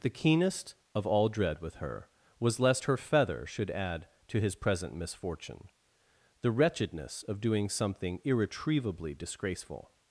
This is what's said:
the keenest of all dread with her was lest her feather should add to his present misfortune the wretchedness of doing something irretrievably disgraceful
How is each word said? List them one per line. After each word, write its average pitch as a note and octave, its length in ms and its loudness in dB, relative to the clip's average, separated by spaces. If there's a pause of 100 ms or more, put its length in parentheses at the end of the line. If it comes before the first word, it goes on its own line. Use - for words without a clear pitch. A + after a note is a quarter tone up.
the B2+ 80 0
keenest E3 640 2 (180)
of G2 140 -2
all G#2 220 6
dread F#2+ 320 0
with D#2+ 140 -8
her B1 340 -8 (300)
was A#2 200 2
lest B2+ 260 4
her C3+ 120 2
feather F#2 480 2
should F#2 260 -4
add F2 360 -4 (200)
to A2 140 0
his G2+ 140 0
present F2+ 400 -2
misfortune - 760 -8 (720)
the A#2+ 100 2
wretchedness A2 720 0
of G2+ 160 -6
doing G#2+ 300 2
something F#2+ 540 -2
irretrievably A2 920 0
disgraceful E2 760 -8 (180)